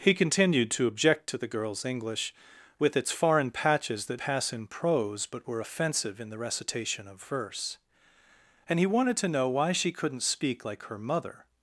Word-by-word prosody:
He 195 0 +7
continued 170 - +4
to 125 - +3
object 155 +8 +3
to - - -3
the 120 - -6
girl's 110 -2 -4
English, 115 -4 -3 0.5
with - - +3
its - - +1
foreign 155 -6 +4
patches 120 -7 +1
that 120 - -5
pass 135 0 -1
in 110 -3 -8
prose 105 -10 0
but - - -12
were 115 -2 -4
offensive 115 -4 -2
in 110 - -11
the 110 - -11
recitation 115 -3 -3
of 95 -1 -18
verse, - - -5 0.9
and 170 0 +2
he 185 - +6
wanted 245 +4 +3
to 200 - +2
know 130 -5 +1
why 145 +7 +2
she 175 -1 +2
couldn't 150 -7 -4
speak 125 -5 0
like 105 -3 -8
her 115 -2 -10
mother. 155 +10 -4
130 Hz, 185 wpm, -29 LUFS, 110-160 Hz, 0.9 s, He